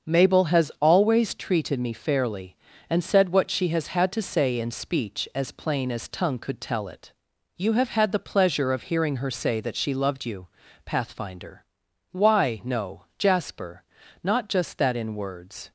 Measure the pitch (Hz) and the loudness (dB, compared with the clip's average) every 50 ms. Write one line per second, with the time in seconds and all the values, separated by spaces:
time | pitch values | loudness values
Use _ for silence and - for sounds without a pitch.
0 | _ 156 160 170 185 180 185 185 185 151 175 170 160 139 - _ 147 156 170 196 | _ 2 4 4 6 6 6 4 4 4 4 2 2 2 -2 _ 4 6 6 6
1 | 208 214 226 233 233 - - - - - 190 170 147 - 143 123 123 120 113 - | 6 4 4 2 2 0 -6 -12 -2 0 0 0 2 0 -2 -2 -2 -4 -6 -4
2 | - 156 143 135 127 113 104 95 92 90 _ _ _ _ - - - _ 160 175 | -2 -2 0 0 0 -2 -2 -6 -8 -12 _ _ _ _ -20 -20 -6 _ -2 0
3 | 165 - - 196 196 180 170 190 - - - - 185 165 160 165 147 - - 180 | 0 4 4 4 4 6 2 0 2 2 -2 -2 0 0 0 -2 -2 -2 0 0
4 | 180 175 - 226 202 - - 170 143 131 123 120 117 120 - - - _ - 151 | 0 2 0 -4 -6 -2 0 0 2 2 0 -2 -2 -4 -6 -8 -6 _ -2 -2
5 | 117 101 _ - - - _ 147 135 - - - - 160 147 139 131 127 123 120 | -2 -2 _ -8 -10 -6 _ -6 -6 -6 -8 -8 -4 -2 -2 -2 -2 -2 -4 -6
6 | - - - - 190 156 131 120 - - 127 - - - 123 110 104 92 82 _ | -6 -10 -4 -2 -2 -2 -2 -2 -4 -6 -8 -8 -4 -4 -4 -4 -4 -6 -12 _
7 | - - _ _ _ _ _ _ _ _ _ - 180 220 214 226 254 - - 220 | -20 -20 _ _ _ _ _ _ _ _ _ -2 -2 0 2 2 0 0 2 0
8 | 214 202 190 196 _ - - 202 190 180 - - 135 131 131 131 - - 170 165 | 2 2 0 -4 _ 0 2 2 2 4 2 0 0 0 0 -2 -2 -2 -2 0
9 | 160 151 143 120 131 131 - - - 139 117 110 104 120 101 - - 143 135 135 | 0 0 -2 -2 -4 -4 -6 -2 -2 0 0 0 -2 -4 -6 -4 -4 -2 -2 0
10 | 135 139 139 131 - 120 104 92 92 _ _ _ _ - - _ _ - - 135 | 0 -2 -2 -2 -6 -6 -6 -6 -10 _ _ _ _ -20 -20 _ _ -2 -2 -2
11 | 117 - - - 110 95 92 90 98 85 78 - _ _ _ _ _ _ _ _ | -2 -4 -8 -10 -8 -8 -8 -10 -14 -14 -16 -18 _ _ _ _ _ _ _ _
12 | _ _ - 180 202 214 220 196 156 127 113 101 107 123 127 117 101 92 92 - | _ _ -2 2 2 4 4 4 2 0 -2 -4 -4 -4 -2 -2 -2 -4 -10 -14
13 | _ _ _ _ - 196 185 180 - - - - 95 85 87 - _ _ _ _ | _ _ _ _ 2 2 2 2 0 -6 -12 -10 -10 -10 -10 -14 _ _ _ _
14 | - - - _ - 180 214 247 214 - - 190 170 - - - 147 127 120 120 | -20 -20 -20 _ -4 -2 -2 -2 -2 -2 -2 -2 -2 -2 -2 0 0 0 0 0
15 | 113 110 107 104 101 95 92 87 90 95 - - - - | -4 -4 -4 -6 -6 -6 -8 -10 -14 -16 -18 -18 -18 -16